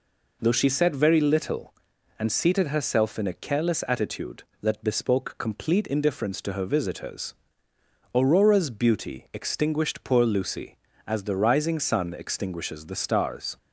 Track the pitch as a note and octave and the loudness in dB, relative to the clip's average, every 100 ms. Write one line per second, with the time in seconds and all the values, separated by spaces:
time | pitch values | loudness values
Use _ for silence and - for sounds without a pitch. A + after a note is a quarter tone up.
0 | _ _ _ _ A2+ B2 C3+ C3+ F3 C#3+ | _ _ _ _ 0 4 2 2 0 4
1 | D3+ E3 D3 D3+ - C2+ - _ _ _ | 4 4 4 0 0 -6 -8 _ _ _
2 | _ _ A2 - E3+ F#3+ D#3 D3+ - A2+ | _ _ -2 2 2 2 0 -2 0 2
3 | A2 - G2 F2+ - C#3+ F3 - - B2 | 2 0 -4 -6 -4 -2 0 -2 -2 -2
4 | G#2 - E2+ - - _ G#2+ G#2+ G#2+ - | -2 -4 -8 -10 -20 _ -2 0 -2 -2
5 | - B2+ - - A2+ G#2 - F#3+ - D3 | 0 0 -2 -6 -6 -4 0 0 2 0
6 | C#3+ C3 G2+ F#2+ - G2 F#2+ D3 G2+ - | 0 -2 -6 -4 -4 -4 0 0 -2 -6
7 | B1 G1+ - _ _ _ _ _ _ _ | -10 -10 -12 _ _ _ _ _ _ _
8 | _ B2 C3 F3 G#3+ G#3 D3+ G#2 A#2+ G#2+ | _ 2 4 6 6 4 2 2 2 2
9 | - C2 - - - - D3+ D3+ D#3+ - | -2 -12 -12 -10 -8 -2 0 0 -2 -6
10 | - B2 A#2+ G2+ F#2 - - _ _ _ | 2 4 4 2 -2 -6 -10 _ _ _
11 | - A2 G2 F#2+ A2 C#3 D3+ D#3+ - G#2 | -6 -4 -2 2 4 2 0 -4 0 0
12 | F2 D#2 - - F#2+ E2+ - D2+ D#2 F#2+ | -2 -6 -8 -4 -4 -4 -8 -10 -8 -8
13 | - A2 D2+ B1 - - _ | 0 0 0 -4 -10 -12 _